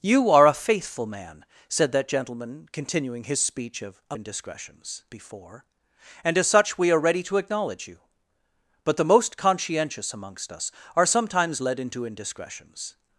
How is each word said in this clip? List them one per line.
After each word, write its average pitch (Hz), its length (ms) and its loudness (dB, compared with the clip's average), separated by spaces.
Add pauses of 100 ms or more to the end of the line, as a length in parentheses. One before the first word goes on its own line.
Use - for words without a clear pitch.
"You 233 280 4
are 147 160 10
a 147 60 6
faithful 185 520 -2
man," 92 400 -12 (240)
said 147 220 2
that 135 160 0
gentleman, 127 640 -6
continuing 135 540 -4
his 139 140 -2
speech - 440 -6
of 98 260 -14
a 147 80 -8
indiscretions 98 960 -12
before, 101 540 -18 (580)
"and 165 160 0
as 180 100 2
such - 300 4
we 175 140 4
are 160 80 4
ready 170 240 2
to 196 140 -2
acknowledge 190 500 -4
you; 90 120 -20 (840)
but 156 140 0
the 156 80 2
most - 320 4
conscientious 160 760 -2
amongst 98 380 -14
us - 180 -10 (280)
are 180 80 6
sometimes 180 560 0
led 127 180 -2
into 123 240 -8
indiscretions. - 920 -14 (220)